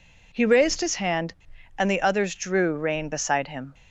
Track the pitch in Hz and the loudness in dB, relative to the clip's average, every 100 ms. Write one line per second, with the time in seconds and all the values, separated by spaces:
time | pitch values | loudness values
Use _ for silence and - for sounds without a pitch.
0 | _ - - - 233 240 311 - 339 - | _ -20 -14 -2 4 6 4 2 -4 -2
1 | 190 165 165 - - - - - 196 190 | -2 -2 -4 -10 -20 -20 -18 -2 0 2
2 | 190 202 196 - 185 190 175 151 156 156 | 2 0 -2 -6 -2 0 0 0 -2 -4
3 | 156 151 - 143 139 147 135 - - | -4 -6 -2 -2 -2 -10 -12 -16 -20